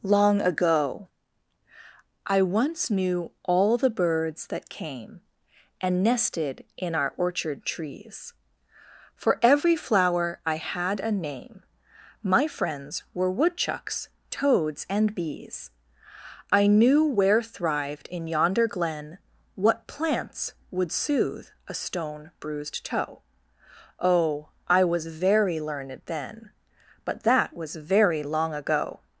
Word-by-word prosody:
LONG 205 0 +5
AGO 165 -1 +1 1.2
I 195 -1 +3
once 230 - +1
knew 180 -4 0
all 195 +6 +4
the 260 +1 +2
birds 160 -5 -1
that - - -6
came 130 -7 -10 0.6
And 180 0 0
nested 185 - +1
in 175 -3 -4
our 140 -3 0
orchard 180 -5 -2
trees; 205 - -7 0.8
For - - +1
every 290 +7 +6
flower 180 - +1
I 160 -1 0
had 180 +5 -2
a 225 +3 -2
name 150 - -5 0.6
My 195 +10 +4
friends 145 - -4
were 185 0 0
woodchucks, 335 - -1 0.2
toads, 160 - +1
and 210 +2 +1
bees; 165 -7 -7 0.8
I 200 0 +6
knew 240 +9 +6
where 215 -5 +4
thrived 150 -9 -3
in 170 -2 -7
yonder 170 +8 +2
glen 165 -5 -4 0.3
What 225 +4 +2
plants 315 0 -3 0.2
would 180 -3 -1
soothe 290 -2 0 0.2
a - - -7
stone 155 -2 -5
bruised 150 -1 -6
toe - - -4 0.8
Oh, 160 -4 +2 0.2
I 180 +1 +6
was 170 -2 0
very 180 +1 +2
learned 140 -3 -7
then; 210 +8 -7 0.6
But - - -4
that 250 +3 +3
was 165 -2 -7
very 165 0 +3
long 155 +1 -1
ago! 150 - -2
180 Hz, 115 wpm, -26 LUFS, 155-210 Hz, 1.2 s, every